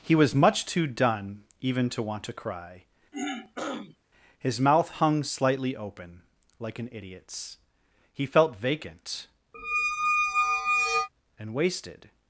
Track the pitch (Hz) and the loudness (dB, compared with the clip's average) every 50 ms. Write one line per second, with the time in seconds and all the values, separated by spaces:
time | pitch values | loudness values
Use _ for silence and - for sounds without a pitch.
0 | - - 165 156 151 135 - 135 156 202 214 - - - - 180 165 143 117 - | 4 4 6 6 6 6 6 6 6 6 6 4 -6 -2 0 0 0 0 2 2
1 | 127 120 110 104 98 98 101 104 - _ _ _ - 131 127 127 123 120 - - | 2 2 2 0 -4 -8 -10 -12 -16 _ _ _ -4 -2 0 0 0 0 0 -4
2 | 113 107 107 107 - - - - - 113 95 87 87 87 92 90 _ _ _ _ | -4 -4 -6 -6 -8 -10 -12 -8 -8 -8 -8 -8 -10 -14 -18 -20 _ _ _ _
3 | _ _ - - 740 762 - 226 - - _ - 554 554 - - - 160 - _ | _ _ -10 -8 -8 -6 -8 -10 -12 -14 _ -10 -8 -8 -8 -10 -12 -16 -20 _
4 | _ _ _ _ _ _ _ _ - 131 117 110 135 139 147 135 117 - - - | _ _ _ _ _ _ _ _ -4 -4 0 2 4 6 6 4 2 0 0 2
5 | 160 156 151 151 139 - - - 135 131 135 135 131 127 131 - 107 101 - - | 2 4 4 2 0 -4 -2 0 2 2 2 2 -2 -4 -4 -4 -8 -10 -10 -12
6 | 90 87 87 87 _ _ _ _ _ _ _ _ 117 113 110 - 117 120 123 107 | -16 -16 -16 -20 _ _ _ _ _ _ _ _ -10 -8 -8 -8 -10 -10 -10 -12
7 | 98 95 92 90 _ - - - - - - _ _ _ _ _ _ _ _ _ | -12 -12 -16 -16 _ -14 -14 -12 -12 -14 -16 _ _ _ _ _ _ _ _ _
8 | _ _ _ - 143 131 - 156 160 160 117 95 110 127 151 156 - 87 80 - | _ _ _ -6 -6 4 6 6 6 6 2 -4 -2 -2 -2 -2 -6 -14 -16 -14
9 | _ - - - - _ _ _ _ _ - 1077 1077 1077 1077 1077 1077 1077 1077 1077 | _ -10 -10 -10 -12 _ _ _ _ _ -18 -14 -6 -4 -2 -2 -2 -2 -2 -2
10 | 1077 1077 1077 1077 1077 1077 1077 1077 1077 1077 1077 1077 1077 1077 1077 1077 1077 1077 1077 1077 | 0 2 2 2 2 2 2 0 2 2 0 0 2 2 2 2 2 2 2 0
11 | 1077 - _ _ _ _ _ - 110 107 110 135 165 185 180 - - 90 80 - | 0 -2 _ _ _ _ _ -14 -12 -6 -2 0 0 0 0 -4 -10 -12 -16 -16
12 | - - _ _ _ | -20 -20 _ _ _